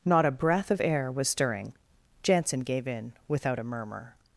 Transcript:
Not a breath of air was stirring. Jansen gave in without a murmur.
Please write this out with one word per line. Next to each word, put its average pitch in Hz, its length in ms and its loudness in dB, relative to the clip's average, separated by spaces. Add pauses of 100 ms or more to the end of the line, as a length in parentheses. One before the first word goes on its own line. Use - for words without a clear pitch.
Not 165 220 6
a 143 60 4
breath 165 400 0
of 202 100 2
air 139 320 0
was 135 180 -2
stirring. 113 460 -2 (480)
Jansen 170 380 2
gave 127 260 -4
in 117 280 -8 (140)
without 135 300 0
a 113 60 -6
murmur. 113 540 -10 (200)